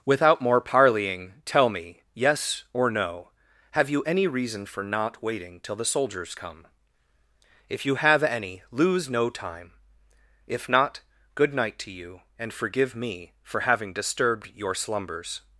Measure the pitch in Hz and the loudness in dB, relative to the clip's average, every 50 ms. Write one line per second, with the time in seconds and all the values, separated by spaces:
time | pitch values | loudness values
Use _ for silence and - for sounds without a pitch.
0 | _ 131 139 135 165 156 165 - 131 123 123 123 - - - 131 135 131 110 107 | _ 2 4 6 6 6 6 6 4 4 4 4 2 4 6 8 8 8 6 4
1 | 101 95 92 92 90 95 95 - _ - - 147 131 117 104 90 85 87 85 _ | -2 -2 -4 -6 -10 -14 -18 -16 _ 0 4 4 4 4 2 -4 -8 -10 -18 _
2 | _ _ _ 110 120 139 151 143 - - - - - _ - 120 127 120 107 107 | _ _ _ 2 2 2 2 2 -2 -6 -6 -8 -10 _ -2 0 0 2 2 0
3 | 98 87 85 87 90 _ _ _ _ _ _ _ _ _ - 156 143 139 147 143 | -2 -2 -4 -10 -14 _ _ _ _ _ _ _ _ _ 0 0 0 2 0 -2
4 | 143 151 170 190 196 180 131 127 127 117 110 101 101 - - 101 98 101 104 107 | 0 0 0 0 0 0 0 -2 -4 -4 -6 -10 -10 -10 -10 -10 -6 -4 -2 -2
5 | 110 117 - - 113 110 113 101 87 90 87 87 - - 104 104 117 - - 147 | -2 -4 -6 -6 -6 -6 -6 -6 -10 -14 -16 -18 -10 -10 -8 -4 -4 -2 0 -2
6 | 139 117 98 92 87 - - - 92 87 78 80 - _ _ _ _ _ _ _ | -2 -2 -4 -10 -10 -10 -12 -12 -12 -14 -14 -16 -20 _ _ _ _ _ _ _
7 | _ _ _ _ _ _ _ _ _ _ _ _ _ _ 135 - - 139 135 123 | _ _ _ _ _ _ _ _ _ _ _ _ _ _ -8 -4 -2 -2 -2 4
8 | 156 151 156 147 151 131 120 117 104 92 92 92 - _ - 123 165 185 180 180 | 6 6 6 6 4 0 0 -4 -6 -8 -10 -14 -18 _ 0 2 2 2 2 0
9 | 165 135 123 117 117 120 - - - 90 82 85 90 87 _ _ _ _ _ _ | -2 -2 0 0 0 0 -2 -6 -10 -10 -10 -12 -18 -20 _ _ _ _ _ _
10 | _ _ _ _ _ _ _ _ _ - 117 123 - - 123 131 139 - - - | _ _ _ _ _ _ _ _ _ -6 -6 -6 0 2 4 4 4 2 -2 -14
11 | _ _ _ _ _ _ _ - 147 147 143 135 117 107 - - - 110 95 90 | _ _ _ _ _ _ _ 2 2 2 2 -2 -2 -2 -4 -10 -14 -12 -12 -14
12 | 87 87 92 90 _ _ _ - 117 113 - - 117 104 - 131 135 127 117 113 | -14 -14 -16 -18 _ _ _ -10 -10 -10 -6 -6 -6 -2 0 0 0 0 0 -8
13 | 123 117 95 90 87 - _ _ _ - - 107 - 127 120 107 110 98 87 104 | -8 -8 -8 -10 -14 -20 _ _ _ -6 -6 -2 2 2 2 0 0 -8 -6 -6
14 | 104 - - - 131 120 113 107 - - _ 104 101 95 95 - - - 107 101 | -6 -6 -2 0 0 0 0 -2 -6 -20 _ -6 -4 -4 -4 -4 -4 -4 -4 -6
15 | 98 87 82 85 87 - - - _ _ _ | -4 -6 -10 -12 -10 -12 -14 -14 _ _ _